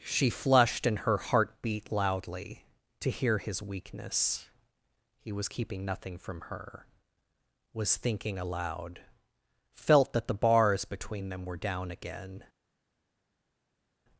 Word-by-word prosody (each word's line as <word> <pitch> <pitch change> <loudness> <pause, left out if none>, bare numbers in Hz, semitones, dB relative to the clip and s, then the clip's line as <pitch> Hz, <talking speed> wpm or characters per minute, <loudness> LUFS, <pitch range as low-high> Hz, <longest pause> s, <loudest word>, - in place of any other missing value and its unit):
She 135 - +2
flushed, 130 0 +4
and 110 -4 +1
her - - +2
heart - - +1
beat 105 -2 -5
loudly 95 -3 -3 0.3
to - - -1
hear 115 -4 +1
his 105 -1 -2
weakness. 100 -3 0 0.7
He - - -10
was 100 0 -1
keeping 95 -5 -6
nothing 95 -1 -6
from 90 -2 -10
her; - - -12 0.9
was 110 -2 +5
thinking 105 -4 -3
aloud; 85 -1 -6 0.7
felt 145 -3 +5
that 120 0 -1
the - - 0
bars 105 -2 +4
between 100 0 -8
them 95 0 -8
were 90 -1 -7
down 90 -1 -4
again. 95 +2 -11
100 Hz, 125 wpm, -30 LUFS, 90-110 Hz, 0.9 s, was